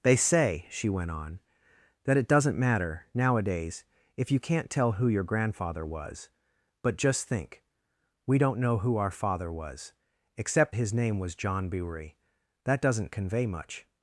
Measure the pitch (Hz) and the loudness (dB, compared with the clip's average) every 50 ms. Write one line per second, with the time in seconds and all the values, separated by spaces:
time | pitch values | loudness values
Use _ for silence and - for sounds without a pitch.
0 | - 127 131 120 - - 175 165 151 107 82 76 - - - - - 107 95 92 | 6 6 6 6 4 4 4 4 4 4 0 -2 -8 -10 -8 -4 -2 0 0 0
1 | 87 85 80 78 78 76 85 95 _ _ _ _ _ _ _ _ _ _ _ _ | -2 -2 -4 -6 -6 -8 -10 -14 _ _ _ _ _ _ _ _ _ _ _ _
2 | _ 135 135 139 120 - 147 147 135 - 98 92 127 123 117 101 90 82 80 82 | _ 2 2 2 4 4 4 4 4 4 0 2 2 2 2 2 0 -2 -4 -8
3 | - _ - 120 127 127 123 113 98 104 90 85 82 82 - - - _ _ _ | -12 _ -2 0 2 2 2 2 2 0 -2 -2 -4 -6 -8 -12 -16 _ _ _
4 | _ _ _ - 127 - 139 131 - - 165 165 - - - 143 123 117 104 95 | _ _ _ -6 0 2 0 0 2 0 -2 -2 -2 -4 0 0 2 2 2 2
5 | 123 120 107 98 92 85 110 110 110 110 104 - 95 85 80 82 80 78 80 78 | 2 2 2 2 0 0 0 0 0 -2 -2 -4 -4 -4 -4 -6 -6 -6 -8 -8
6 | 73 - - - - _ _ _ _ _ _ _ _ _ _ _ - 123 95 - | -8 -10 -12 -14 -16 _ _ _ _ _ _ _ _ _ _ _ -2 -2 -2 2
7 | - 139 127 - - - 131 101 76 - - _ _ _ _ _ _ _ _ _ | 0 2 2 0 -2 -4 -4 -6 -6 -10 -18 _ _ _ _ _ _ _ _ _
8 | _ _ _ _ _ - 135 135 139 135 113 110 127 120 120 104 95 123 120 107 | _ _ _ _ _ 2 4 4 4 2 2 0 0 2 2 2 2 0 0 2
9 | 101 98 - - - 101 92 90 90 85 82 80 80 76 65 69 - - _ _ | 0 -2 -2 -2 -2 -2 -2 -2 -4 -6 -6 -8 -8 -10 -10 -12 -16 -18 _ _
10 | _ _ _ _ _ _ _ - 107 - - 160 151 - - 110 120 101 107 120 | _ _ _ _ _ _ _ -8 -6 0 2 2 2 2 0 -2 -2 0 0 0
11 | 120 113 104 98 92 90 - - - 101 95 95 92 90 95 92 87 85 82 80 | 0 0 0 0 -2 -4 -6 -4 -4 -2 -2 -2 -2 -2 -4 -4 -4 -6 -8 -10
12 | 78 78 _ _ _ _ _ _ _ _ _ _ _ 123 135 135 - 135 120 110 | -12 -14 _ _ _ _ _ _ _ _ _ _ _ -2 0 2 2 0 2 0
13 | 98 - - 107 98 92 107 120 127 110 90 80 - - - - - _ _ _ | -2 -4 -4 -6 -4 -2 -2 -2 -2 -2 -4 -6 -8 -12 -16 -16 -16 _ _ _